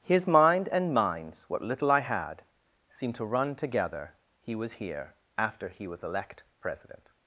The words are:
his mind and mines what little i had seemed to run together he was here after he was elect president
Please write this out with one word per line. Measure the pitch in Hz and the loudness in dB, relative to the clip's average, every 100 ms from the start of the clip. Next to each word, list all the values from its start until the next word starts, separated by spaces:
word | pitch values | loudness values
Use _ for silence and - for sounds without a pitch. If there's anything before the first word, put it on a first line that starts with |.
his | - 180 180 | 4 2 6
mind | 160 160 180 190 | 8 8 6 0
and | 175 180 | 0 2
mines | 123 101 82 80 - - | 2 2 -2 -10 -16 -8
what | 82 | -6
little | 107 123 143 | -4 -2 2
i | 139 | 2
had | 127 107 78 78 _ _ _ _ _ | 2 -4 -4 -12 _ _ _ _ _
seemed | - 123 117 | -8 -6 -6
to | 107 | -2
run | 123 143 139 | -2 -2 -4
together | 147 117 87 78 76 _ _ _ | -2 -2 -2 -6 -12 _ _ _
he | - | -8
was | 113 113 | -6 -6
here | - 98 73 69 _ _ - | -8 -8 -8 -10 _ _ -4
after | 110 - 95 | -4 -4 -12
he | - 98 | -10 -12
was | 85 | -8
elect | 82 95 98 - _ _ | -6 -6 -8 -18 _ _
president | 90 - - - _ _ | -10 -10 -14 -20 _ _